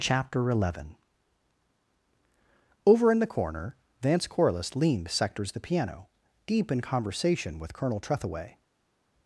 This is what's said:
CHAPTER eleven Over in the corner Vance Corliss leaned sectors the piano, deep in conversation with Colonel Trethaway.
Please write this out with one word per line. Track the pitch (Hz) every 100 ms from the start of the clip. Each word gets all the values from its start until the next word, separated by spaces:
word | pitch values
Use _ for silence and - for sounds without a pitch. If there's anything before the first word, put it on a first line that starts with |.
CHAPTER | - 131 131 127 123
eleven | 117 92 82 78 - _ _ _ _ _ _ _ _ _ _ _ _ _ _ _ _ _ _ -
Over | 226 233
in | 226
the | 226
corner | - 85 78 85 - _ _
Vance | 131 175 -
Corliss | - 151 90 -
leaned | 127 160 113 85
sectors | - 104 - 98
the | 113
piano, | - 175 104 73 - _ _ _ -
deep | 220 190
in | 131
conversation | - 127 104 - 175 175 92 80
with | 80
Colonel | - 135 107
Trethaway. | - 143 98 82 85 - _ _ _ _ _ _